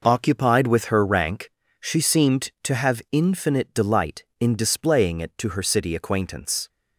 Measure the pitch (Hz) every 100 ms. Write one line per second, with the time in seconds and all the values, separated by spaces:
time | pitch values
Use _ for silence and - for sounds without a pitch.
0 | 117 120 - 139 127 120 127 117 - 110
1 | 98 98 80 104 - _ _ _ - 165
2 | - 160 139 131 - _ - 127 135 117
3 | - 147 175 185 156 135 - - 101 107
4 | 80 - _ _ 120 107 110 - 160 147
5 | 92 82 82 - 110 92 92 104 85 82
6 | - 98 90 71 - - - _ _